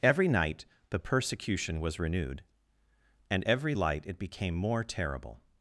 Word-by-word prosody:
Every 190 -1 +8
night 80 - +2 0.2
the - - -1
persecution 105 -9 0
was 80 0 -3
renewed, 80 -5 -2 0.9
and 95 -1 +2
every 130 +8 +3
light 75 - +1
it 95 -2 -8
became 95 -2 -4
more 115 +6 +1
terrible. 85 - -5
95 Hz, 140 wpm, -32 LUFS, 80-115 Hz, 0.9 s, Every